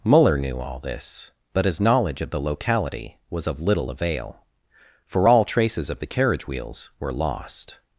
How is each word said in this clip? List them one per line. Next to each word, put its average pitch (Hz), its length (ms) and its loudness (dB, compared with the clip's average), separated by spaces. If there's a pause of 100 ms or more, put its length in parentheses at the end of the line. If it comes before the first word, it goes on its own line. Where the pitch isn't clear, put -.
Muller 120 320 6
knew 67 240 -4
all 65 200 -10
this, - 500 -6 (240)
but 95 120 0
his 87 140 0
knowledge 104 420 2
of 76 100 -6
the 73 100 -2
locality 76 760 -4 (120)
was 82 160 -6
of 71 160 -4
little 82 300 0
avail, 69 540 -6 (640)
for 98 240 4
all 117 160 8
traces 101 460 0
of 73 120 -6
the 78 60 -8
carriage 123 400 -2
wheels 60 520 -8
were 69 140 -4
lost. - 680 -4 (200)